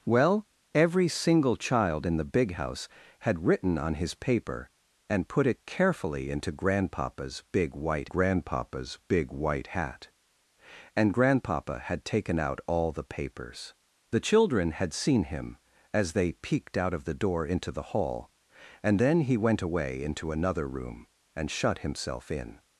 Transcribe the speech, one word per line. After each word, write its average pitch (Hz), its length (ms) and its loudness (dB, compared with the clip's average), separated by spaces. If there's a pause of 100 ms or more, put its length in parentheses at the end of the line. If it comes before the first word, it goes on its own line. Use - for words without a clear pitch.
Well, 151 420 4 (260)
every 170 340 4
single 151 480 4
child 87 500 2
in 85 120 2
the 78 80 0
Big 95 300 2
House 67 340 -6 (340)
had 90 240 -2
written 98 320 2
on 78 180 0
his 78 200 -4
paper, 71 560 -4 (380)
and 92 180 0
put 143 200 2
it - 180 -2
carefully 76 680 -2
into 73 220 -4
Grandpapa's 73 1000 -2
big 82 240 0
white 76 360 -4
Grandpapa's 76 1040 -2
big 76 240 0
white 71 380 -4
hat, 76 400 -6 (880)
and 107 200 4
Grandpapa 110 640 2
had 78 260 -6
taken 98 340 0
out 71 280 -2
all 82 260 0
the 76 120 -8
papers; - 680 -10 (380)
the 113 100 2
children 127 520 2
had 85 200 -4
seen 123 320 2
him 65 320 -8 (380)
as 101 180 0
they 90 200 0
peeked - 440 -4
out 92 160 0
of 78 140 -6
the 80 80 -4
door 85 320 0
into 85 260 -2
the 65 220 -8
hall, 65 360 -2 (520)
and 101 160 4
then 151 240 4
he 123 160 2
went 110 240 2
away 71 420 -2
into 78 280 -4
another 80 360 0
room 62 380 -10 (280)
and 76 160 -4
shut 107 280 -2
himself 71 520 -6
in. 60 300 -8 (200)